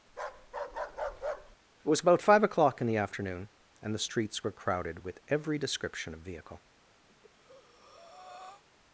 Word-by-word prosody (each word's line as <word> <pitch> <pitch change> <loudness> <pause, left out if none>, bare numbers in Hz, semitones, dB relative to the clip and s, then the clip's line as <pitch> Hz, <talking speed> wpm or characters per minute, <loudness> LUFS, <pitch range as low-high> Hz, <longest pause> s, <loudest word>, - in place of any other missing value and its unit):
It - - -4
was 155 - +5
about 175 0 +7
five 210 0 +8
o'clock 155 -9 +4
in 125 - -1
the 110 -1 +1
afternoon 100 -1 -4 0.3
and 105 +1 -5
the - - -5
streets 110 0 -2
were - - -3
crowded 90 -1 -4
with 90 -1 -11
every 150 +1 -1
description 135 - -4
of 80 - -15
vehicle. 80 -2 -15
110 Hz, 120 wpm, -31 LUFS, 90-150 Hz, 0.3 s, five